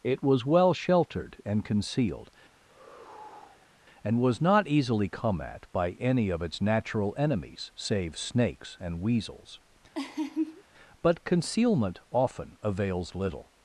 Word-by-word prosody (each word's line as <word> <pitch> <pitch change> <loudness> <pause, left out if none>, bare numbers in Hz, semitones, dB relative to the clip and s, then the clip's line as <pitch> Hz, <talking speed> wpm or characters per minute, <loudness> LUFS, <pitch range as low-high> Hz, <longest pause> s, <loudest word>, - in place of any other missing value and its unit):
It 130 +3 -1
was 135 -2 +3
well 175 +3 +7
sheltered 175 -1 +1
and 105 0 -1
concealed, 110 +4 -2 1.7
and 115 - +1
was 125 +1 +2
not 200 +5 +6
easily 125 -9 +2
come - - -2
at - - -12
by 90 -2 -1
any 125 0 +1
of 85 -2 -2
its 80 -3 -6
natural 105 0 0
enemies, 140 - -2
save 85 -6 -3
snakes 120 -5 -2
and 85 -1 -7
weasels. 115 +2 -3 1.4
But 170 -1 +3
concealment 180 - +2
often - - -1
avails 95 -4 -3
little. 95 +1 -6
110 Hz, 120 wpm, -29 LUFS, 95-145 Hz, 1.7 s, well